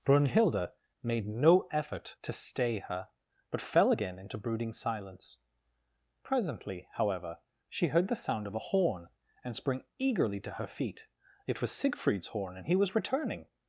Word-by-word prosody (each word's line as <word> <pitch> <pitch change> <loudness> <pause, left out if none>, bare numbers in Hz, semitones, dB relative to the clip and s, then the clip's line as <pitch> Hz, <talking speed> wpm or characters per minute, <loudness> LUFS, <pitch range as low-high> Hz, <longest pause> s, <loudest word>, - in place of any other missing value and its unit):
Brunhilde 145 - +5 0.3
made 115 -3 -1
no 155 +12 +6
effort 150 -1 -3
to - - -3
stay 120 -4 +1
her, 90 -1 -6 0.4
but - - -2
fell - - +5
again 95 -4 +1
into 95 +3 -8
brooding 115 +1 -3
silence. 100 - -3 0.9
Presently, 145 - -2
however, 90 -4 -1 0.3
she 170 - +1
heard 170 +5 +3
the 240 - 0
sound 110 - -1
of 100 - -8
a - - 0
horn 165 - +1 0.4
and 125 -2 -5
sprang 130 +2 -1
eagerly 205 - +1
to - - -8
her - - -5
feet. 445 -1 -6 0.4
It - - -2
was - - +1
Siegfried's 275 - +2
horn 95 -4 -5
and 95 - -12
he 175 - +4
was 195 +1 +3
returning! 265 +6 -1
115 Hz, 160 wpm, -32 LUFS, -, 0.9 s, no